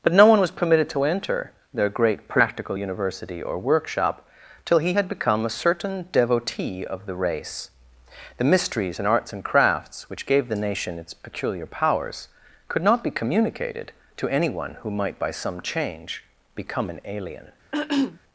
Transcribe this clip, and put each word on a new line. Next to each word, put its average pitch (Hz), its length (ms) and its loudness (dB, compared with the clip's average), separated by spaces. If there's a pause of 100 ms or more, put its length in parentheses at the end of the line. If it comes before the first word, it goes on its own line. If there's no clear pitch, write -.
But 165 100 2
no 196 120 10
one 220 140 8
was 185 120 2
permitted 160 380 4
to 139 140 0
enter 165 480 -2 (240)
their 104 140 2
great 110 380 0
practical 113 480 0
university 95 680 -4
or 85 160 -4
workshop 113 680 0 (400)
till 170 140 4
he 175 140 0
had 185 180 0
become 110 380 0
a 110 100 -4
certain 180 560 -2
devotee 120 720 0
of 95 220 -8
the 95 100 -4
race. 85 540 -4 (640)
The 123 80 0
mysteries 120 540 2
and 101 100 0
arts 113 240 2
and 98 120 -10
crafts 104 680 2
which - 160 -10
gave 139 220 2
the 104 140 -2
nation 101 360 -4
its 82 160 -12
peculiar 92 520 -6
powers 85 600 -2 (400)
could 160 140 -2
not 220 200 4
be 156 80 -2
communicated 135 840 -2 (240)
to 135 100 -2
anyone 101 540 -2
who 110 80 -4
might 101 280 -2
by 80 140 -2
some 90 300 -6
change 87 600 -6 (300)
become 101 360 -4
an 82 160 -10
alien. 98 460 -10 (840)